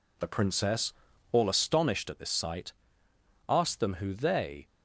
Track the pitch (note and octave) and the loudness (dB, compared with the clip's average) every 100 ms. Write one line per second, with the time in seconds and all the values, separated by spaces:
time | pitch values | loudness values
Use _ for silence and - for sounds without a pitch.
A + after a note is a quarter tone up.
0 | _ _ E2+ - G2 - G2+ A2+ - - | _ _ -6 0 0 2 0 0 -4 -8
1 | - _ _ A#2+ G#2 - - D#3+ D#3+ F#2+ | -20 _ _ 4 4 2 2 2 2 0
2 | - D2+ E2 - E2 E2+ - _ _ _ | -4 -10 -6 -4 -4 -6 -10 _ _ _
3 | _ _ _ _ - D3+ E3+ - G#2 F2 | _ _ _ _ 0 0 2 -2 -2 -2
4 | G2 G2 D3 F3 E2 C#2+ - _ | -4 -2 0 0 -2 -8 -18 _